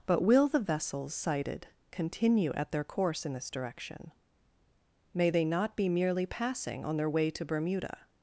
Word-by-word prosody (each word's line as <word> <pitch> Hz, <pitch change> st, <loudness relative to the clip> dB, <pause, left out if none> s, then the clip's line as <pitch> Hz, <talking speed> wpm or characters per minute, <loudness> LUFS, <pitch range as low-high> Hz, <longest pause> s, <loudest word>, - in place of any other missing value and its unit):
But 175 Hz, -3 st, +3 dB
will 250 Hz, +10 st, +7 dB
the 295 Hz, +1 st, +2 dB
vessels 150 Hz, -, -3 dB
sighted 145 Hz, -5 st, -3 dB, 0.2 s
continue 195 Hz, +2 st, +2 dB
at 145 Hz, +1 st, -4 dB
their 150 Hz, -1 st, -1 dB
course 170 Hz, +1 st, -2 dB
in 150 Hz, -, -4 dB
this 130 Hz, 0 st, -6 dB
direction? 125 Hz, -3 st, -8 dB, 1.0 s
May 175 Hz, -1 st, +4 dB
they 170 Hz, -1 st, +3 dB
not 180 Hz, +7 st, 0 dB
be 200 Hz, -3 st, +1 dB
merely 180 Hz, +1 st, +1 dB
passing 245 Hz, +6 st, -4 dB
on 155 Hz, 0 st, -2 dB
their 155 Hz, 0 st, 0 dB
way 155 Hz, 0 st, +2 dB
to 170 Hz, +2 st, -6 dB
Bermuda? 165 Hz, +5 st, -3 dB
170 Hz, 170 wpm, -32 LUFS, 155-190 Hz, 1.0 s, will